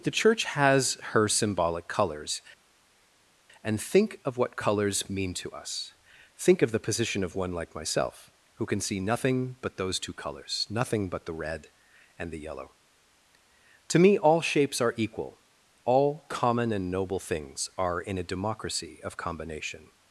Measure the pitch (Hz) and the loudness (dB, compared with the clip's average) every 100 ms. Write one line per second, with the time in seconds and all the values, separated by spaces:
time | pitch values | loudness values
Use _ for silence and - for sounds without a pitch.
0 | 151 - 220 226 - 147 139 135 127 - | -2 4 4 4 -2 4 6 6 4 -4
1 | - 113 104 - 110 92 85 85 - - | 0 4 4 2 2 2 2 0 -2 0
2 | 95 76 76 - - - _ _ _ _ | 0 0 -8 -8 -10 -20 _ _ _ _
3 | _ _ _ _ _ - 110 107 - 190 | _ _ _ _ _ -10 -4 -4 4 4
4 | 214 - 143 123 120 - - 104 101 98 | 4 -2 -6 0 -2 0 0 2 2 0
5 | - 98 95 87 - 76 - - - _ | -4 -4 -4 -4 -10 -12 -10 -10 -12 _
6 | _ - - - - 185 127 110 - 107 | _ -20 -20 0 4 6 4 0 -2 -2
7 | 113 101 92 95 92 87 80 78 78 - | 0 0 -2 -2 -4 -4 -8 -8 -4 -2
8 | 64 - - _ _ _ 110 107 - 98 | -2 -6 -20 _ _ _ -4 -2 -2 -4
9 | 95 120 135 127 127 123 98 - 95 - | 0 0 2 0 -2 -6 -8 -4 -4 -4
10 | - - 76 69 - - - 104 123 110 | -6 -8 -10 -10 -10 -8 -4 -4 -2 -2
11 | 95 87 - 80 78 80 - _ _ - | -2 -6 -8 -6 -4 -6 -10 _ _ -20
12 | _ - 85 80 76 67 67 _ _ _ | _ -12 -10 -10 -10 -12 -14 _ _ _
13 | _ _ _ _ _ _ _ _ _ 165 | _ _ _ _ _ _ _ _ _ 6
14 | 185 202 151 165 - 160 139 - 120 113 | 8 8 6 4 2 2 2 2 -2 0
15 | 107 - 67 - _ _ _ _ - 127 | -4 -4 -10 -12 _ _ _ _ 2 4
16 | 143 151 _ - 123 117 117 104 90 92 | 2 -2 _ -2 0 2 0 0 -2 -2
17 | 92 95 - 80 67 65 - - 92 87 | -2 -4 -4 -6 -6 -10 -10 -2 -2 -2
18 | 104 95 87 92 104 107 87 - 80 73 | -4 -6 -4 -4 -4 -4 -6 -6 -8 -12
19 | 101 - 87 80 78 76 - 80 78 _ | -12 -6 -8 -6 -8 -8 -10 -12 -20 _
20 | _ | _